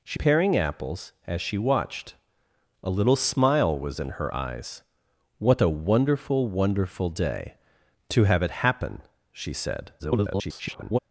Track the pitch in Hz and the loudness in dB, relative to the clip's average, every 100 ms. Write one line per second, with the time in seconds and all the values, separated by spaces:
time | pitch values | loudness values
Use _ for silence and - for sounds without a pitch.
0 | - - 147 151 196 139 78 - 69 85 | -10 -2 2 2 4 2 0 -2 -8 -8
1 | - _ - 87 - 98 120 127 - - | -10 _ -6 -6 -4 -2 0 0 -2 -10
2 | - _ _ _ _ _ _ _ 95 95 | -14 _ _ _ _ _ _ _ -4 2
3 | 110 123 - - 131 151 95 71 71 69 | 2 2 2 2 2 4 2 0 -4 -6
4 | 69 - 76 65 64 60 - - _ _ | -8 -4 -6 -4 -6 -8 -12 -16 _ _
5 | _ _ _ _ 110 127 87 78 80 110 | _ _ _ _ 2 4 4 2 2 2
6 | 135 143 - 135 120 92 98 101 92 - | 2 0 0 -2 0 2 2 2 -2 -2
7 | 90 82 80 52 50 _ _ _ _ _ | -4 0 -2 -2 -10 _ _ _ _ _
8 | _ 123 101 90 85 - 123 123 67 50 | _ 4 6 6 2 2 0 0 -6 -8
9 | - _ _ - - 69 - - - _ | -16 _ _ -10 -8 -6 -6 -6 -10 _
10 | 76 104 104 98 78 - - - - 117 | -2 0 2 -2 -4 -8 -12 -12 -4 -4
11 | _ | _